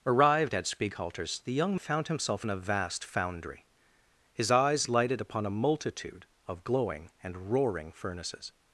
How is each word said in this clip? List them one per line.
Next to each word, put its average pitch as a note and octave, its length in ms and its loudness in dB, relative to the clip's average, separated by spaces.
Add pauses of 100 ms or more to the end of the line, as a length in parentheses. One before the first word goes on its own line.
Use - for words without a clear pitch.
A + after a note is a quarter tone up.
Arrived C#3+ 480 6
at F#2 120 -2
Spieghalter's, F#2 760 -4
the B2 120 -6
young F3+ 240 0
found D#3 320 -2
himself A#2 380 -2
in A2+ 60 -2
a G2 60 0
vast F#2 480 -2
foundry; F2 600 -4 (680)
his A#2 180 0
eyes C#3 380 4
lighted A#2+ 320 2
upon G#2+ 240 -2
a G2+ 40 0
multitude A2+ 760 -2 (220)
of F2+ 160 -8
glowing G#2 460 -2 (140)
and F#2 280 -8
roaring F#2+ 400 0
furnaces. - 600 -8 (220)